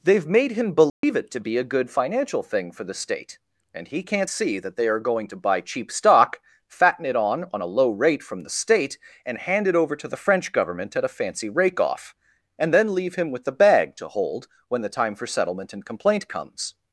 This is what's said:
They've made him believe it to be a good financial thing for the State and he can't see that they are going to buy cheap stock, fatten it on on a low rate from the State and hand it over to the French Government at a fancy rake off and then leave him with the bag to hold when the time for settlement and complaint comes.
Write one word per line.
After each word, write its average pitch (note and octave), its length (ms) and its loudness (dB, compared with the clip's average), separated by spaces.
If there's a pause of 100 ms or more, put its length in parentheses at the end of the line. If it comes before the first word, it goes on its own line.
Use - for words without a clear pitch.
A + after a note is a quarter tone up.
They've F#3 240 2
made A#3+ 240 2
him G#3+ 220 -2
believe D#3 420 4
it - 160 -2
to B2 80 -6
be A2+ 180 -2
a B2+ 60 0
good B2+ 280 -2
financial D#3+ 500 0
thing F2+ 300 -4
for G#2+ 120 -12
the F#2+ 100 -8
State - 460 -8 (340)
and F2 140 -12
he E3+ 160 -6
can't F#3+ 260 -2
see B2+ 320 -4
that F#2 180 -8
they A#2 120 0
are A2 100 0
going A2+ 280 -2
to G2+ 100 -16
buy F#2+ 240 0
cheap - 300 -10
stock, C#3+ 500 4 (260)
fatten E3+ 380 2
it B2+ 100 -2
on A#2 380 0
on G2+ 80 -6
a F2 60 -4
low A#2 240 2
rate C3+ 320 0
from F#2 200 -12
the C#2+ 60 -16
State - 480 -2 (300)
and A#2+ 100 -8
hand G3 300 -2
it F3+ 80 2
over D#3 200 2
to C#3+ 140 -12
the C3 80 -8
French F#3 360 0
Government F#2 440 -2
at B2+ 80 4
a C3 40 0
fancy G#2 420 -6
rake F3+ 300 0
off - 340 -2 (420)
and D#3+ 160 0
then G#3 220 4
leave F3+ 220 -4
him E3 140 -2
with B2 120 -8
the C3+ 100 -4
bag D#3 440 4
to E2 120 -12
hold G2+ 380 -4 (220)
when B2 120 -2
the G#2 80 -6
time A2 260 -4
for A#2+ 120 -10
settlement F#2+ 480 -4
and G2+ 100 -14
complaint G3 440 -2
comes. - 460 -10 (180)